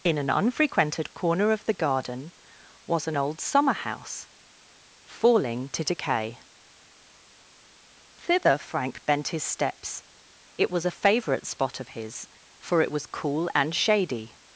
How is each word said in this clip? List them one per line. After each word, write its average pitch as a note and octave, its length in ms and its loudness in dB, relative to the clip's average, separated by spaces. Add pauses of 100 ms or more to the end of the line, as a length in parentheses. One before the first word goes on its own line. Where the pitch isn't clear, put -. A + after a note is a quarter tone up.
In D#3+ 140 2
an C#3 140 0
unfrequented E3 800 0
corner F3+ 380 2
of G#3+ 140 -2
the G#3+ 100 0
garden, C3+ 580 -2 (540)
was E3 200 0
an D#3+ 80 -4
old C#3+ 240 -2
summer C#4 380 2
house, - 500 -8 (760)
falling C#3 680 2
to - 140 -4
decay. A#2 560 -2 (1800)
Thither B3 400 4
Frank - 480 -6
bent D3 220 0
his D#3+ 160 -4
steps; - 600 -6 (540)
it - 140 2
was E3+ 160 0
a E3+ 100 -2
favorite G3+ 480 2
spot - 340 -4
of B2 100 -8
his, A2+ 380 -10 (300)
for - 240 2
it D3 100 2
was D3 140 -2
cool D#3 480 -2
and D3+ 220 2
shady. D3+ 600 0 (180)